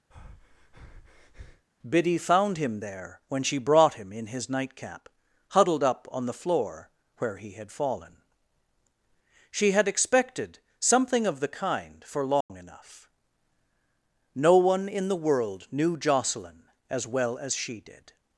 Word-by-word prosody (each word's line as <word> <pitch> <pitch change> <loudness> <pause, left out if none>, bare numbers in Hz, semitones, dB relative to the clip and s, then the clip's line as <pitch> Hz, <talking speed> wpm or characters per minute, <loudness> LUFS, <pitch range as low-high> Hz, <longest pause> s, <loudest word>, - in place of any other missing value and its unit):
Biddy 170 +4 +2
found 180 +3 +3
him 115 -9 -4
there 95 -4 -12
when 135 -1 -4
she 140 +2 0
brought 150 +3 +6
him 100 -4 -15
in 110 0 -10
his 125 +1 -7
nightcap, 130 0 -7 0.4
huddled 175 -7 +4
up 130 -3 0
on 130 -1 -6
the 120 - -5
floor - - -3 0.3
where 100 - -4
he 105 0 -15
had 105 0 -15
fallen. - - -6 1.3
She 205 -1 +2
had 210 +1 +4
expected 255 +6 +1 0.2
something 245 -2 +4
of 150 -7 -2
the 145 - -2
kind 85 - -6
for 145 -2 -4
long 135 -8 -1
enough. 90 -2 -21 1.3
No 165 +7 +7
one 190 +1 +4
in 200 -2 -4
the 195 - 0
world 120 - -1
knew 165 +5 0
Jocelyn 120 - -1 0.3
as - - -4
well 125 0 -2
as 135 -3 -3
she 120 -5 -6
did. - - -24
140 Hz, 135 wpm, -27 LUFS, 115-180 Hz, 1.3 s, No